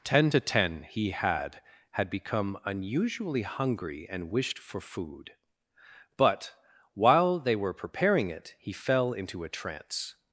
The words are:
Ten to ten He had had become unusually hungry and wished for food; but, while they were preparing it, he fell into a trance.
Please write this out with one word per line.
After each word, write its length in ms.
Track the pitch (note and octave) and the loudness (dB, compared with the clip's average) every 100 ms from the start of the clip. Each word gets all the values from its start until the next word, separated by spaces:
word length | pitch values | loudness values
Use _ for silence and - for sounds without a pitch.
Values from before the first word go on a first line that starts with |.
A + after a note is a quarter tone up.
Ten 280 | - C#3 D#3 | 4 4 6
to 100 | C#3 | 4
ten 440 | - A2+ F2+ D#2+ | 4 2 2 -2
He 260 | D2+ - G#2 | -8 -4 -2
had 500 | - G2 E2 C#2+ - _ - _ | 0 0 0 -4 -12 _ -20 _
had 180 | - F#2+ | -4 -4
become 480 | G2 - A2 G2+ G2 | -4 -4 -2 -2 -4
unusually 760 | G2+ G2+ F#2+ C3+ A#3 - G3 C3+ | -6 -4 -2 -2 -2 -4 -4 -4
hungry 640 | G2+ - C3+ G#2+ E2 D2 - | -4 -2 -2 0 -4 -8 -8
and 220 | F#2 E2+ | -8 -2
wished 260 | A2+ B2+ - | -2 -2 -8
for 220 | - G2 | -10 -10
food; 540 | - - E2 C#2 - _ _ _ _ _ - - _ - | -8 -8 -8 -10 -18 _ _ _ _ _ -20 -20 _ 4
but, 380 | B2+ G2 - - _ _ _ | 4 4 -8 -18 _ _ _
while 480 | - A2 D#3 F3+ F3+ | 4 6 8 6 2
they 160 | B2 G#2+ | 2 2
were 160 | G2 | 0
preparing 580 | - F2 - F#3+ F#3 F#2+ | -4 -10 0 2 4 0
it, 240 | D#2+ - - | -4 -14 -12
he 100 | - | -10
fell 400 | - - C3 B2 | -6 0 2 2
into 320 | G#2+ F#2+ F#2 | -2 -6 -8
a 60 | E2 | -8
trance. 680 | - F#2 D2+ - - - - _ | -8 -8 -10 -10 -10 -10 -14 _